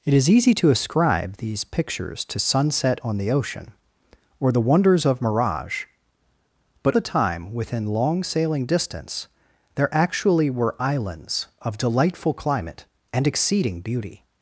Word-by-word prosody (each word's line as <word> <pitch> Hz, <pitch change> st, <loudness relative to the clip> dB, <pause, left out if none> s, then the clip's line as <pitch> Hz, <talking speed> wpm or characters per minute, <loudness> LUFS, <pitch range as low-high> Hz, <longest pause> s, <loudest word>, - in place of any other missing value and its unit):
It 145 Hz, -, +1 dB
is 140 Hz, +2 st, +5 dB
easy 240 Hz, +4 st, +7 dB
to 165 Hz, -7 st, +5 dB
ascribe 135 Hz, -, +1 dB
these 110 Hz, 0 st, -5 dB
pictures -, -, -5 dB
to -, -, -7 dB
sunset 135 Hz, -2 st, +2 dB
on 110 Hz, -4 st, -3 dB
the 100 Hz, +3 st, -2 dB
ocean, 135 Hz, -2 st, -3 dB, 0.7 s
or 130 Hz, -, +2 dB
the 125 Hz, -, +2 dB
wonders 165 Hz, -, +5 dB
of 130 Hz, -3 st, +2 dB
mirage; 115 Hz, +1 st, -1 dB, 1.0 s
but -, -, +1 dB
the -, -, +3 dB
time, 85 Hz, +4 st, -2 dB
within 115 Hz, -1 st, -4 dB
long 125 Hz, +12 st, 0 dB
sailing 160 Hz, -5 st, -1 dB
distance, 170 Hz, +6 st, -3 dB, 0.5 s
there 140 Hz, +1 st, 0 dB
actually 165 Hz, 0 st, +2 dB
were 120 Hz, -3 st, -2 dB
islands 120 Hz, -, -3 dB, 0.2 s
of 110 Hz, -2 st, -6 dB
delightful 155 Hz, +7 st, +1 dB
climate 135 Hz, -, -4 dB, 0.3 s
and 130 Hz, +4 st, +1 dB
exceeding 150 Hz, -, +1 dB
beauty. 115 Hz, +1 st, -7 dB
130 Hz, 140 wpm, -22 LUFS, 110-155 Hz, 1.0 s, easy